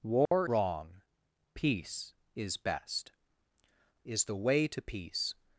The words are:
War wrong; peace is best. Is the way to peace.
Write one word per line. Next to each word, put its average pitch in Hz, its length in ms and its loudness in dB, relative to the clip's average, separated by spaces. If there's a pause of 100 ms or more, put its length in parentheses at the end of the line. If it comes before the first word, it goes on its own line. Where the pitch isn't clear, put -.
War 147 440 4
wrong; 92 560 0 (540)
peace - 580 -2 (220)
is 101 220 -4
best. - 540 -4 (920)
Is 110 220 0
the 104 100 -4
way 135 320 2
to - 140 -6
peace. - 520 -6 (240)